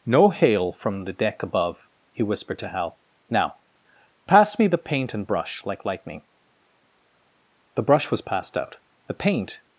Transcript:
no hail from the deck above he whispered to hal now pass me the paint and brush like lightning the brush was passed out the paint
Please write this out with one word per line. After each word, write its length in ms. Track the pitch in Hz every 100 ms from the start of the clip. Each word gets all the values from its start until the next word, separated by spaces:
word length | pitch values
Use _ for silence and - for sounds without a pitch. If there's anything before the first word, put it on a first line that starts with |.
no 240 | - 131 196
hail 420 | 165 143 101 90
from 340 | - 113 98
the 80 | 95
deck 300 | 95 107 -
above 440 | 95 101 87 - _ _ _
he 120 | -
whispered 340 | 104 101 - -
to 120 | 98
hal 300 | 92 85 - _ _ _
now 280 | 113 78 - _ _ _ _ _ _
pass 320 | - 196 208 -
me 80 |
the 140 | 208 170
paint 340 | - 139 131
and 140 | 107 95
brush 400 | 92 - - 98
like 180 | 98
lightning 380 | 104 95 - 76 _ _ _ _ _ _ _ _ _ _ _ _ _ _ _
the 80 | -
brush 280 | 113 147 -
was 120 | 120
passed 340 | - 95 - -
out 220 | 67 - _ _ -
the 60 |
paint 480 | - 202 160 92 - _